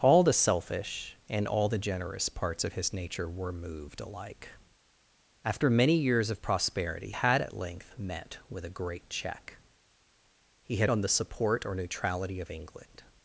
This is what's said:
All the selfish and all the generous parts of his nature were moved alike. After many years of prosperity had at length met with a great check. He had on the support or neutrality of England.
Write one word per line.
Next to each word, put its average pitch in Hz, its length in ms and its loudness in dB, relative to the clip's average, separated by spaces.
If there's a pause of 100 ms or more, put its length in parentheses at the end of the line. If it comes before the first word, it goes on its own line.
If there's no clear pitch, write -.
All 156 220 10
the 156 100 6
selfish - 800 0 (140)
and 107 180 0
all 104 220 2
the - 80 0
generous 92 500 -4
parts - 360 -4
of 85 100 -4
his - 180 -4
nature 87 380 -4
were 90 220 -4
moved 82 500 -8
alike. - 480 -12 (960)
After 113 240 2
many 123 260 6
years 123 360 2
of 107 100 -6
prosperity 90 720 -2
had 127 320 2
at - 120 -8
length 87 440 -8
met 90 400 -8 (100)
with 90 160 -8
a 85 60 -8
great 87 400 -6
check. - 460 -8 (1040)
He 117 140 -4
had 104 140 4
on 107 120 4
the 98 60 0
support - 560 0
or 98 120 -2
neutrality 92 640 -2
of 87 100 -6
England. - 540 -14 (220)